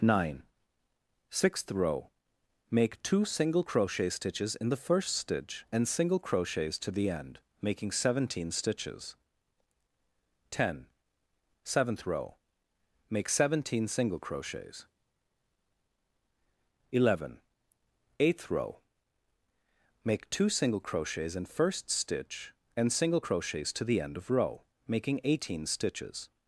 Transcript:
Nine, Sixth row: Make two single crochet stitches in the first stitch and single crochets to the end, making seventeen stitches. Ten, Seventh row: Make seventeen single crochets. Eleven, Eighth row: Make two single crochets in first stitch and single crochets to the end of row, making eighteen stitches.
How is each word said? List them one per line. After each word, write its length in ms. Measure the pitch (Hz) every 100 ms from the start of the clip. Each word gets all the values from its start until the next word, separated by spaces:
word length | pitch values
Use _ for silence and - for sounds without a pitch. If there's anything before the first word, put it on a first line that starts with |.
Nine, 380 | 113 104 82 67 - _ _ _ _ _ _ _ _
Sixth 420 | - 190 - -
row: 380 | 98 87 69 - _ _ _ _ _ _
Make 320 | 117 113 -
two 200 | - 196
single 400 | 208 - 160 170
crochet 480 | 175 123 98 - 90
stitches 460 | - 98 - 107 -
in 140 | 117
the 100 | 135
first 340 | - 180 -
stitch 520 | - - 80 - - -
and 120 | 117 117
single 340 | - 175 92
crochets 600 | - 92 85 - 78 -
to 120 | -
the 180 | 95 101
end, 300 | 80 67 - _ _
making 300 | 104 101 104
seventeen 580 | - 127 123 127 - 82
stitches. 680 | - - 104 - - - - _ _ _ _ _ _ _ _ _ _ _ _ _
Ten, 380 | - 110 71 67 _ _ _ _ _ _ _
Seventh 400 | - 147 120 104
row: 320 | - 78 50 - _ _ _ _ _ _ _
Make 220 | 110 95
seventeen 580 | - 143 156 - 117 110
single 300 | - 117 85
crochets. 680 | - 71 - - 50 - - _ _ _ _ _ _ _ _ _ _ _ _ _ _ _ _ _ _ _ _
Eleven, 480 | 123 123 90 71 58 _ _ _ _ _ _ _ _
Eighth 300 | 151 170 -
row: 320 | 78 53 - _ _ _ _ _ _ _ _ _ _ _ _
Make 240 | 117 107 -
two 220 | - 208
single 300 | - 131 104
crochets 540 | - 85 78 - 82
in 120 | 90 92
first 420 | - 175 - -
stitch 640 | - - 71 67 - - _ _ -
and 160 | 120
single 300 | - 165 170
crochets 520 | - 87 - 80 73
to 100 | -
the 180 | 117 107
end 160 | 73 73
of 140 | -
row, 320 | 127 85 58 _ _ -
making 320 | 113 139 139
eighteen 440 | - 156 - 82 78
stitches. 640 | - 104 - 50 - - _